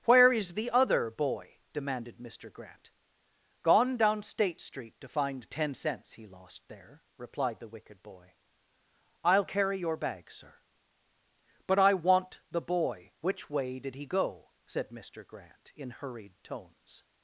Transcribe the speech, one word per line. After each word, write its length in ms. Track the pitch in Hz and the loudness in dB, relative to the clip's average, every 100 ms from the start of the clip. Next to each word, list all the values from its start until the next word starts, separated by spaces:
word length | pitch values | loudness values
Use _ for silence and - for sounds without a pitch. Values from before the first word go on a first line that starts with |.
"Where 280 | - 254 254 | 8 8 8
is 220 | 240 180 | 6 0
the 160 | 175 233 | -2 2
other 400 | 233 247 156 113 | 2 4 2 0
boy?" 480 | 107 143 110 90 _ _ | -2 -2 -2 -8 _ _
demanded 460 | 147 139 127 117 104 | -6 -4 -4 -6 -12
Mister 300 | 120 - 113 | -12 -12 -12
Grant. 400 | - 101 - - _ _ _ _ _ _ _ | -14 -16 -18 -20 _ _ _ _ _ _ _
"Gone 360 | 165 190 254 247 | 6 6 6 2
down 260 | 214 214 | 2 2
State 360 | - - 196 160 | -4 0 0 0
Street 400 | - - 113 _ | -6 -6 -12 _
to 80 | 131 | -6
find 400 | 156 139 135 - | -2 -2 -4 -10
ten 240 | - 151 | -4 -2
cents 380 | 135 156 123 - | 0 -2 -4 -8
he 120 | - | -12
lost 420 | 107 92 92 - _ | -14 -18 -12 -12 _
there," 340 | 107 92 147 _ _ | -18 -16 -20 _ _
replied 420 | 120 - 131 110 | -10 -2 -2 -2
the 80 | 113 | -12
wicked 340 | 107 - 101 | -14 -16 -18
boy. 320 | 107 92 87 _ _ _ _ _ _ _ _ _ | -16 -18 -20 _ _ _ _ _ _ _ _ _
"I'll 220 | 170 196 | 2 2
carry 320 | 190 196 196 196 | 2 0 0 0
your 200 | 170 156 | -2 -2
bag, 340 | 147 95 - | -4 -6 -12
sir." 320 | - - - _ _ _ _ _ _ _ _ _ _ - | -16 -16 -20 _ _ _ _ _ _ _ _ _ _ 0
"But 100 | 190 | 4
I 160 | 196 | 6
want 480 | 190 160 185 185 - _ | 4 4 4 2 -18 _
the 140 | 165 | -6
boy! 500 | 135 180 151 95 90 _ | -2 0 0 -2 -14 _
Which 260 | 175 190 - | -4 -4 -4
way 320 | 147 127 131 | -2 -2 -6
did 140 | 135 | -8
he 140 | 127 143 | -8 -2
go?" 460 | 190 143 90 _ _ | 0 0 -4 _ _
said 260 | - 151 123 | -6 -4 -4
Mister 320 | 117 - - | -10 -12 -14
Grant, 480 | 101 104 87 - - - | -14 -16 -16 -20 -20 -12
in 140 | 131 | -12
hurried 520 | - 135 117 101 92 | -8 -10 -10 -14 _
tones. 600 | - 127 90 _ - - _ _ | -12 -12 -12 _ -20 -20 _ _